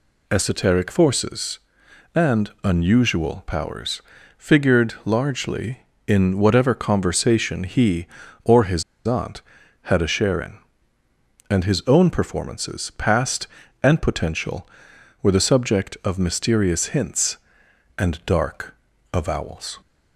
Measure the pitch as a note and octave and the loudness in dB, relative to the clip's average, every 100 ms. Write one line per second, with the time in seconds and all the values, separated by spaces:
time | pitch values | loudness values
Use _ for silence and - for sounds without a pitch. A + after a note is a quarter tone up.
0 | _ _ _ G2 - G2 G2+ F2+ F2+ - | _ _ _ -2 0 0 2 2 0 2
1 | D#3 - - - - - _ _ _ - | 2 2 -6 -10 -10 -12 _ _ _ -20
2 | _ E3 D#3+ A2+ G#2 _ G#2 F2 E2+ A#2+ | _ 0 2 2 -2 _ 0 2 4 4
3 | A#2+ F2 D2+ - - E2 - A1 - - | 2 0 -4 -8 -6 -6 -6 -8 -10 -12
4 | _ - - _ - D3+ C#3 B2 A#2 - | _ -20 -20 _ 2 4 6 4 2 -4
5 | - A2 C#3+ B2 - - G#2 C3 _ _ | -2 -2 -2 -6 -6 -6 -8 -12 _ _
6 | - G2+ F#2 F#2+ G#2 A#2+ C3 A2+ - G2+ | 0 2 4 4 4 4 2 -2 0 0
7 | F2+ E2+ B2 A2+ - F2 F2+ - A#2 E2+ | 0 0 2 0 -2 -8 -4 2 2 0
8 | E2+ - - - - A#2+ G2 F2 - _ | -6 -20 -20 -8 4 4 4 -4 -6 _
9 | A2 A#2+ D#2+ - _ - _ _ - F2+ | -4 -4 -6 -14 _ -20 _ _ -2 0
10 | E2 - G#2 E2 A1+ A2 _ _ _ _ | 0 0 0 -2 -6 -16 _ _ _ _
11 | _ _ _ _ _ G2 F2+ F#2 - D3+ | _ _ _ _ _ -2 0 -2 4 4
12 | F3+ - F2+ D#2+ A#1+ - - - - - | 4 2 -4 -6 -10 -10 -12 -10 -12 -6
13 | - A2 C3 - - - _ _ C3 D#3+ | 0 0 -2 -8 -10 -20 _ _ 2 2
14 | - - E2+ D#2 - - - - - - | 0 -2 -4 -4 -8 -10 -14 -20 -20 -20
15 | - _ G#2 F#2+ - C3 A#2+ G2+ - - | -20 _ 2 2 4 2 2 -2 -2 -8
16 | G2+ F#2 F2 - - A2+ F#2+ E2 - D3+ | -6 -2 -2 -2 0 0 2 0 -2 -4
17 | F#2 - - - _ _ _ _ _ - | -4 -4 -6 -6 _ _ _ _ _ -4
18 | F#2 D#2+ - F2 C#2+ - - _ _ _ | -2 -2 0 0 0 -8 -18 _ _ _
19 | _ - D#2 D2+ D2 - - - _ _ | _ -4 -2 -6 -8 -14 -14 -16 _ _
20 | _ | _